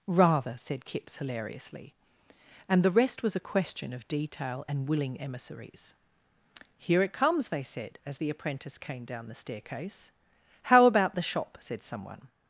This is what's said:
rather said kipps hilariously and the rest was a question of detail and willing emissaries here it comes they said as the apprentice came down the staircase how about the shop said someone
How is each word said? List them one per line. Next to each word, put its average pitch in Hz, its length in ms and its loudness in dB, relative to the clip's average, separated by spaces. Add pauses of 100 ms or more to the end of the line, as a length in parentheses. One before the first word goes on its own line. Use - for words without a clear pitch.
rather 165 500 4
said - 300 -8
kipps - 320 -10
hilariously 127 800 -8 (720)
and 185 160 6
the 185 80 4
rest 240 320 2
was 214 100 0
a - 140 -6
question - 440 -2
of 123 140 -10
detail 147 640 -4
and 139 220 -2
willing 139 280 0
emissaries - 760 -12 (800)
here 175 260 2
it 196 120 0
comes 302 340 2
they 143 160 -4
said - 400 -10
as 143 140 -8
the 156 100 -2
apprentice 147 500 -6
came 123 280 -10
down 117 240 -10
the 113 40 -12
staircase 131 800 -10 (520)
how 247 220 10
about 208 280 4
the 180 80 -2
shop - 400 -4
said 110 200 -8
someone 98 460 -12 (220)